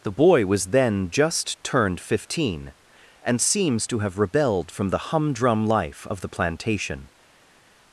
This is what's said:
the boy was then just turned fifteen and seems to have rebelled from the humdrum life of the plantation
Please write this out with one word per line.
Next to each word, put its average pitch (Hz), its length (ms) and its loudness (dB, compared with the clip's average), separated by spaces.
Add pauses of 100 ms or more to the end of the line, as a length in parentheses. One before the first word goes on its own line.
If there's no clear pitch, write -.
the 110 80 -4
boy 139 360 6
was 92 200 2
then 98 440 2
just - 520 -2
turned 98 360 0
fifteen 92 720 -4 (480)
and 120 180 0
seems 147 460 0
to 123 140 -4
have 98 180 -2
rebelled 104 540 0
from 98 180 -2
the 85 240 -4
humdrum 127 540 0
life 101 400 -2
of 95 140 -6
the - 80 -8
plantation 82 840 -4 (800)